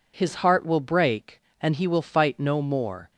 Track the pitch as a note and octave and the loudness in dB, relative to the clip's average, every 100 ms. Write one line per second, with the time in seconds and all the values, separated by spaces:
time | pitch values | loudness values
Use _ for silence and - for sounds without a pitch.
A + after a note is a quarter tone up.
0 | _ - F3 - F#3 F3+ D#3+ D#3+ C3 E3+ | _ -4 -4 2 2 4 2 -2 0 2
1 | D3+ G#2+ - - _ _ D#3 D3+ F3+ E3+ | 2 0 -8 -20 _ _ -2 -2 0 -2
2 | - D#3+ D3+ - C#3+ D3 C#3+ C#3 A2+ F#2 | 0 0 0 0 -2 -2 -2 -4 -4 -8
3 | F2+ | -14